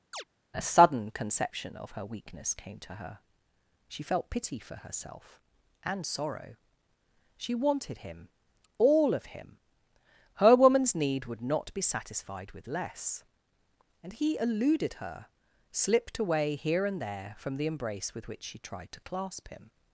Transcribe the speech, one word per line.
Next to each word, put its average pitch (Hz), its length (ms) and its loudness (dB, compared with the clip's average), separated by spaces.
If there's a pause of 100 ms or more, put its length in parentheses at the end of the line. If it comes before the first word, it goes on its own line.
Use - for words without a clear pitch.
(560)
A - 40 -4
sudden 135 500 6
conception - 640 -4
of - 180 -12
her 101 120 -8
weakness 104 500 -10
came 104 240 -14
to - 160 -14
her. 101 240 -12 (720)
She - 140 -12
felt - 260 -2
pity - 300 -6
for - 180 -12
herself, - 640 -10 (420)
and 185 240 -6
sorrow. 110 480 -6 (800)
She - 160 -6
wanted 269 460 0
him, 85 300 -14 (500)
all 285 340 8
of 123 140 -2
him, - 300 -16 (800)
her 226 180 12
woman's 262 400 6
need 135 300 0
would 117 140 -8
not 135 320 -2
be 196 80 -4
satisfied 101 720 -4
with 92 160 -14
less; - 560 -8 (760)
and 180 120 -12
he 302 240 -2
eluded 233 580 0
her, - 320 -10 (460)
slipped - 460 0
away 156 380 0
here 170 280 0
and 196 160 -4
there 101 360 -8
from 135 200 -6
the 147 100 -2
embrace 120 480 -6
with 113 140 -10
which - 160 -10
she - 140 -14
tried 90 340 -12
to - 80 -18
clasp - 480 -8
him. - 220 -16 (220)